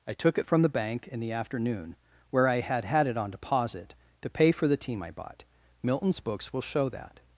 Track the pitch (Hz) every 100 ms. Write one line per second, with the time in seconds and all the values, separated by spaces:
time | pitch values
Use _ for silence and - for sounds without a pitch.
0 | - 107 165 - - 160 165 135 107 117
1 | - 120 113 113 113 127 117 107 82 82
2 | _ _ _ 131 131 123 110 123 101 151
3 | 139 117 104 101 - 131 117 90 90 -
4 | _ _ 127 - 160 170 151 143 - 110
5 | 85 82 82 - - _ _ _ 123 135
6 | 190 175 - 104 - 131 - 151 135 -
7 | - - _